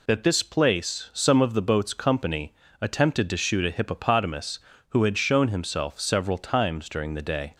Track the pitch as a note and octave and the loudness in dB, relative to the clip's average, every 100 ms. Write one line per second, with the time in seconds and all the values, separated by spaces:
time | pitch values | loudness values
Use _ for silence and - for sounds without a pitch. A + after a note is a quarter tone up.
0 | - A2 E3+ E3 - - D3 F2+ - - | 0 2 2 2 -2 2 4 4 -2 -10
1 | - - - C3+ B2+ A2+ F#2+ G#2+ G2 - | -12 -2 4 4 4 0 2 2 0 -2
2 | C#3 C3 E2+ D#2+ D2+ _ _ _ - - | 0 0 -2 -4 -6 _ _ _ -6 2
3 | D3+ C3+ F#2+ F#2 - G2+ F2 E2+ - F2+ | 2 2 -2 -2 -2 0 0 -2 -6 -2
4 | - A2+ F#2+ D2 - - - - _ B2 | 2 2 0 -6 -8 -12 -16 -20 _ 2
5 | G#2+ G#2 - C#3 C3 F#2+ E2+ - D2 - | 2 0 0 2 2 0 -4 -4 -6 -6
6 | - G#2 F#2 F2+ - C3 G2+ D#2+ - D#2+ | -2 0 0 -4 0 0 0 -4 -6 -6
7 | D2+ D2+ D2 D2+ D2 | -6 -6 -4 -6 -6